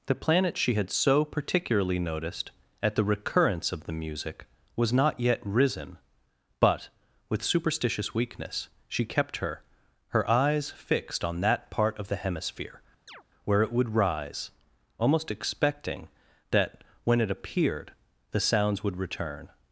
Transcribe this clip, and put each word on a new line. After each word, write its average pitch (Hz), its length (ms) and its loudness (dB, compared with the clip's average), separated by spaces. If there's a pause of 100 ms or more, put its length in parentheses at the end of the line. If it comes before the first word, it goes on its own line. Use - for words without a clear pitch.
The 131 80 2
planet 175 420 2
she - 160 2
had 104 160 0
so 143 340 4
particularly 107 760 0
noticed, 82 500 -4 (320)
at 110 140 0
the 110 80 4
recurrence 104 680 2
of 80 120 -6
the 82 100 -4
music, 78 540 -6 (280)
was 117 160 0
not 135 280 2
yet 120 260 2
risen; 101 540 0 (600)
but, 98 300 4 (400)
with 107 140 -2
superstitious - 680 -2
weakness, - 580 -4 (180)
she - 180 -2
kept - 320 -2
her 80 260 -6 (440)
her 110 200 2
eyes 143 440 2
fixed - 520 -4
on 85 180 -2
that 107 280 0
part 110 300 0
of 101 80 -8
the 101 80 -2
hemisphere, - 680 -6 (640)
where 104 180 4
it 104 80 -2
would 120 240 0
rise, 78 560 0 (480)
almost 147 320 2
expecting, 80 760 -4 (440)
that, 98 320 0 (180)
when 120 180 4
it 101 120 0
appeared, 95 640 -2 (360)
the 104 100 0
sounds 104 440 0
would 95 120 -2
return. 78 540 -6 (220)